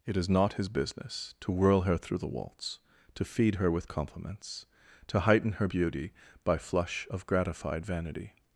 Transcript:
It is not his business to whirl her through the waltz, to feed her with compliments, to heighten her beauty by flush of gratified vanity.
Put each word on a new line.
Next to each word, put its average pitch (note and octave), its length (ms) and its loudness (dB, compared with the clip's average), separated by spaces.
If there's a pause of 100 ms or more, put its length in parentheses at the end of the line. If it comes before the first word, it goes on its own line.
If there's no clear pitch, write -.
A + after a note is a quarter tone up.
It G2 120 -2
is F2+ 100 2
not F#2+ 260 4
his F#2+ 160 -4
business - 720 -6
to - 100 -4
whirl F#2+ 300 6
her F2+ 160 2
through F2+ 220 -4
the D#2 80 -6
waltz, - 520 -8 (360)
to G2 100 -4
feed A2 300 2
her F#2 140 2
with E2 180 0
compliments, - 800 -8 (420)
to G#2 140 0
heighten G#2+ 320 4
her G2 140 -2
beauty E2+ 460 -2 (320)
by E2 140 2
flush - 520 -4
of - 180 -8
gratified E2+ 580 -2
vanity. F2 480 -6 (240)